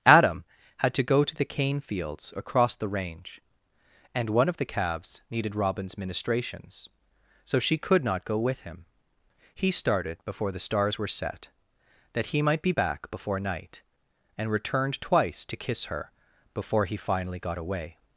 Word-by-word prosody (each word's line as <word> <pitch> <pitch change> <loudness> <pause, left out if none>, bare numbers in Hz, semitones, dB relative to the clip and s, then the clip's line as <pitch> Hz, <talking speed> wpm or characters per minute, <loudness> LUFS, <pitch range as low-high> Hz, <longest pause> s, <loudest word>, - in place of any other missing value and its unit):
Adam - - +10 0.3
had - - +2
to - - +4
go 140 +2 +6
to 150 - -2
the 145 -3 +1
cane 140 0 0
fields 90 - -6
across 120 -2 +3
the 110 - -4
range, 90 -3 -6 0.8
and 120 -3 0
one 120 +8 +5
of 175 - -3
the 140 - -1
calves 85 -4 -3
needed 110 -3 -3
Robin's 95 -1 -1
ministrations, 100 +6 -3 0.6
so 130 - +2
she 160 +6 +3
could 185 +1 +4
not 95 -6 -1
go 110 -1 0
with 125 +3 0
him. 85 +1 -14 0.7
He 190 - +1
started 90 - +1
before 100 -1 -3
the 95 - -8
stars 105 +2 +1
were 105 -2 -3
set, - - -1 0.6
that 115 -2 -1
he 150 - +1
might 150 +1 +3
be 185 - +4
back 180 - 0
before 100 -2 -3
night, 95 -4 -6 0.6
and 110 0 -3
returned 130 +6 0
twice - - +3
to - - -6
kiss - - 0
her - - -7 0.4
before 105 -2 +1
he 105 - -5
finally 90 -2 -2
got 85 -1 -5
away. 85 -2 -6
105 Hz, 170 wpm, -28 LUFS, 95-130 Hz, 0.8 s, Adam